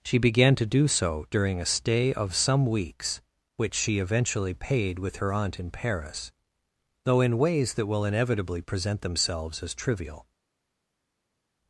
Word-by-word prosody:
She 125 - +2
began 125 +3 +6
to 120 - -1
do 135 +7 +4
so 80 - 0
during 100 -4 0
a 85 - -6
stay 120 +3 +2
of 105 -4 -4
some 135 +7 +4
weeks 110 - -3 0.4
which - - -3
she 105 -2 +1
eventually 100 -1 -1
paid 100 -6 -2
with 95 0 -6
her 100 0 -2
aunt 105 -3 -3
in 90 -1 -8
Paris, 90 -7 -6 0.7
though 125 0 +4
in 120 -2 +3
ways 145 -5 +2
that 115 - -2
will 105 0 -1
inevitably 100 -5 -1
present 100 +3 -4
themselves 85 -3 -1
as 90 0 -6
trivial. 85 - -5
105 Hz, 155 wpm, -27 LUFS, 90-120 Hz, 0.7 s, began